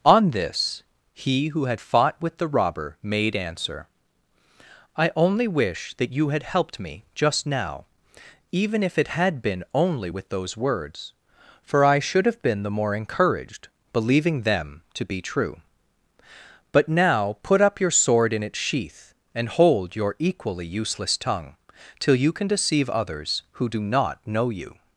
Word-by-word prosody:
On 210 -6 +8
this, - - -2 0.3
he 135 +3 -1
who 155 -2 -2
had 120 -3 -2
fought 120 - +3
with 165 0 -5
the 170 - -1
Robber 80 - -1
made 105 +1 0
answer, 85 -5 -5 1.1
"I 160 +2 +3
only 195 +9 +3
wish 165 -10 -2
that 125 0 -3
you 150 +3 0
had 150 +1 -1
helped 170 0 -2
me 95 +1 -12
just 150 0 +1
now, 135 -3 -4 0.7
even 215 +4 0
if 185 -4 -2
it 155 - +2
had 170 -5 0
been 95 -4 -3
only 160 - +1
with 95 +2 -9
those 95 -1 -5
words, - - -4 0.5
for 140 -1 +3
I 140 0 +7
should 190 +6 +1
have 235 0 +1
been 100 -3 0
the 105 - -4
more 105 0 -1
encouraged, 105 0 -1 0.2
believing 140 +5 +2
them 85 -8 -1
to - - -5
be 95 -2 -6
true; - - -4 1.1
but 145 - +5
now 160 - +3
put 195 +1 +4
up 200 0 +4
your 180 -2 +2
sword 115 -6 +5
in 110 -1 -1
its 105 - -6
sheath - - -4 0.2
and 115 0 -3
hold 110 - +4
your 100 -2 -2
equally 155 - -3
useless 105 +6 -2
tongue, - - -5 0.4
till 140 - +4
you 140 +5 +3
can 200 +4 -4
deceive 170 -10 +2
others 80 -11 -3
who 125 - -2
do 110 -1 -4
not 130 +7 0
know 115 +3 0
you. 95 -6 -10
130 Hz, 165 wpm, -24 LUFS, 105-165 Hz, 1.1 s, On